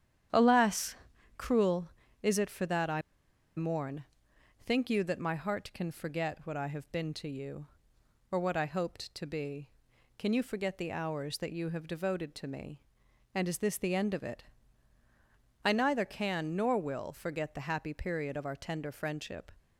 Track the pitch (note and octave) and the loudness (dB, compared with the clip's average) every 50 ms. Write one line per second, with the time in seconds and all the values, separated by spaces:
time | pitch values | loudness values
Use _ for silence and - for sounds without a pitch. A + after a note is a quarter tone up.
0 | _ _ _ _ _ _ - A3+ A#3 A#3+ B3 B3 A#3 G#3+ - - - - - - | _ _ _ _ _ _ 6 8 10 10 10 10 8 6 4 0 -4 -6 -8 -12
1 | - - - - - - - - - - B3+ A3+ G3+ F#3 F3 F3+ F3 - - - | -20 -20 -20 -20 -20 -20 -14 -12 0 4 6 6 8 6 6 2 0 -6 -14 -20
2 | - - - _ - G#3+ G3+ G3+ G3+ G3 - - F#3 E3 F3 E3+ E3 D#3+ D#3 D#3 | -20 -20 -18 _ 0 2 2 2 0 -2 -2 -4 -2 0 2 0 2 2 0 -2
3 | - _ _ _ _ _ _ _ _ _ _ E3 E3 E3 E3 D#3 C#3 C3+ C#3 D3+ | -4 _ _ _ _ _ _ _ _ _ _ -2 0 0 0 0 -2 -4 -6 -8
4 | C#3+ _ _ _ _ _ _ - - - _ _ - - A#3+ B3+ B3 - A3+ G#3 | -10 _ _ _ _ _ _ -20 -20 -20 _ _ -2 2 2 2 2 2 2 2
5 | F#3 E3+ E3+ - E3 E3 E3 D3+ D3 G3+ G3+ - - - - - F#3 E3 D#3 - | 2 0 -2 -2 0 -2 -2 -2 -2 -4 -4 -4 -6 -12 -6 -4 -4 -4 -4 -6
6 | - D#3+ D3 E3 E3 D#3 - - - E3 D3+ D3 C#3 C#3+ D3 D3+ C3+ _ - E3+ | -8 -6 -2 -2 -2 -2 -4 -6 -8 -6 -4 -2 -2 -4 -4 -6 -8 _ -4 -2
7 | D#3+ D#3 D3+ - - D3+ C#3 C3+ C#3 C#3 C#3 C#3+ D3 - - _ _ _ _ _ | -2 -2 -6 -6 -8 -8 -6 -6 -8 -8 -8 -10 -12 -16 -20 _ _ _ _ _
8 | _ _ _ _ _ _ - F3+ F3 F#3 F3 E3 D3+ D3 - F#3 F3 E3+ - - | _ _ _ _ _ _ -2 0 0 2 2 0 0 0 0 -2 -2 -2 -4 -10
9 | - - _ - E3+ C#3+ E3 D3+ C#3+ C#3+ C#3+ C#3+ C#3+ - _ _ _ _ _ _ | -14 -12 _ -10 -8 -4 -4 -4 -4 -4 -6 -8 -10 -14 _ _ _ _ _ _
10 | _ _ _ - - G3+ A3 B3+ B3 - - G3 G3 F#3+ F#3 - F3+ E3+ - E3 | _ _ _ -2 0 2 2 2 2 0 -4 -2 -2 -2 -2 -2 -4 -4 -2 -2
11 | D#3+ D#3+ D#3 D3 C#3 D3+ D3+ - F3 - E3 E3+ E3+ E3 E3 E3 D#3 D#3+ E3+ D#3+ | -2 -2 -2 -2 -4 -4 -4 -4 -4 -4 -2 -2 -2 -2 -2 -4 -4 -6 -6 -2
12 | F#3 F#3+ F#3 F3 E3 D3 - - - C#3 C3+ C#3 - - D3+ - _ _ _ _ | 0 0 0 0 -2 -6 -8 -8 -6 -6 -6 -6 -8 -10 -14 -16 _ _ _ _
13 | _ _ _ _ _ _ _ F#3+ F#3 F3 E3+ - - G#3 - - - F#3 F3+ F#3+ | _ _ _ _ _ _ _ 0 0 0 0 0 0 0 0 0 0 0 2 2
14 | G3+ G#3 F#3+ E3+ - - - - - - - _ _ - _ _ _ _ - - | 2 2 0 -2 -4 -6 -8 -8 -14 -20 -20 _ _ -20 _ _ _ _ -20 -20
15 | _ _ _ _ _ _ _ _ _ _ _ _ - G3+ G#3 A3+ B3+ C#4+ D4 B3 | _ _ _ _ _ _ _ _ _ _ _ _ 0 2 4 4 4 4 4 2
16 | G3 - - - G#3 G3 F#3 E3+ D#3 D#3 E3 F#3 A3 B3 B3+ G#3+ D#3+ C#3+ C3+ B2 | 0 -2 -2 -4 -2 -2 0 -2 -2 -2 0 0 2 2 2 2 0 -2 -4 -4
17 | - - D3+ - - E3+ D3+ D#3+ D#3 - - E3+ C3+ D#3+ D#3+ D#3 - D#3 D3+ - | -6 -8 -10 -6 -6 -4 -2 -2 -4 -4 -6 -8 -4 -2 -4 -2 -2 -6 -6 -4
18 | - F3+ E3+ D#3+ D3 C#3+ C3+ D3 C#3+ C#3+ C#3 - - - E3 D#3 D3 D3 C#3 - | -4 -4 -2 -2 -2 -2 -4 -4 -4 -4 -6 -6 -6 -4 -4 -4 -4 -6 -6 -4
19 | - D3+ D3+ D3+ - - - E2+ - - - - _ _ _ | -4 -4 -4 -4 -6 -8 -10 -10 -10 -14 -20 -20 _ _ _